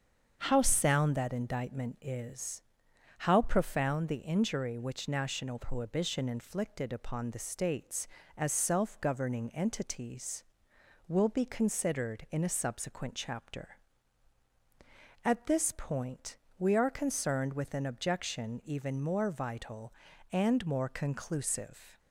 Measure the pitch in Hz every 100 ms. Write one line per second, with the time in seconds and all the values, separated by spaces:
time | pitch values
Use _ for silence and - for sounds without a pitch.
0 | _ _ _ _ - 269 - - 151 143
1 | 151 139 127 123 120 123 123 135 123 -
2 | 139 127 117 123 - - _ _ _ _
3 | - - - 190 233 196 - 151 135 147
4 | 160 139 - 175 220 143 127 117 127 -
5 | - 139 139 - 131 120 - 123 117 151
6 | 170 - 131 117 - 180 214 - 127 120
7 | - 120 120 117 - - 180 139 - -
8 | - - - - 147 - - 175 214 -
9 | 147 131 131 120 117 151 202 - - -
10 | 120 123 - - _ _ _ _ - -
11 | - 175 214 262 240 - 220 - 180 143
12 | 117 110 - 160 175 - 123 - - -
13 | 123 - - 117 - - - - _ _
14 | _ _ _ _ _ _ _ _ - -
15 | - - 233 233 - 320 - - - 143
16 | 123 131 - - _ _ 185 208 262 -
17 | 285 - 156 135 135 139 143 139 139 120
18 | 180 180 - - 113 120 - 143 135 135
19 | 151 190 214 147 127 117 - 110 110 -
20 | - - - 185 208 254 170 139 131 -
21 | 143 139 - 156 - - 110 - - -
22 | _